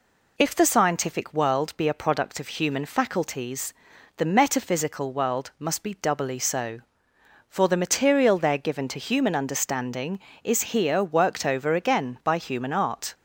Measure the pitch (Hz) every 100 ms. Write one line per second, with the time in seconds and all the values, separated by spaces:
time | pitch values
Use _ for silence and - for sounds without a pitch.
0 | _ _ _ _ 285 - 330 240 185 170
1 | 165 156 - 151 143 135 156 - 156 151
2 | 156 139 135 - 143 - 156 139 143 -
3 | 254 185 156 139 123 135 - _ _ -
4 | - - 160 202 277 269 - 170 151 -
5 | 139 131 131 127 - _ 151 - 208 196
6 | 151 143 135 127 - 135 117 113 _ _
7 | _ _ _ - _ - 185 180 180 -
8 | 277 277 247 185 156 143 156 143 131 143
9 | - 254 254 156 139 139 - 135 123 123
10 | 143 196 - - - 226 - 233 156 170
11 | 190 160 180 - 151 135 147 165 254 247
12 | 127 123 - 165 - 123 127 170 156 -
13 | - -